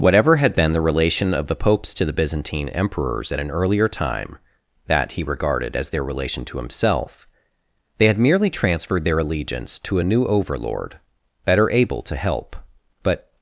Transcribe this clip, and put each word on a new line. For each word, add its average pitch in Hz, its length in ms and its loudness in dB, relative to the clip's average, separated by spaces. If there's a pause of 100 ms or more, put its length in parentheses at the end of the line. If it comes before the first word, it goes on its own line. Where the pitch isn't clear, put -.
Whatever 113 360 6
had 143 180 0
been 80 160 4
the 80 100 2
relation 80 500 2
of 76 160 -2
the 82 80 0
Popes - 380 0
to - 120 0
the 76 80 -2
Byzantine 76 560 -2
emperors 69 640 -4
at 69 80 -4
an 73 120 -4
earlier 95 360 2
time, 58 520 -4 (480)
that 73 260 0
he 85 120 -6
regarded 69 520 -2
as 67 140 -2
their 73 120 -2
relation 65 440 -4
to - 120 -8
himself. 64 720 -2 (720)
They 107 80 6
had 107 120 4
merely 180 320 4
transferred 87 540 -2
their 80 140 2
allegiance 73 640 -2
to 92 200 -2
a 87 40 2
new 110 220 2
overlord, 58 720 -2 (460)
better 98 260 4
able 113 320 2
to - 120 -6
help, 71 400 -4 (480)
but - 300 -2 (100)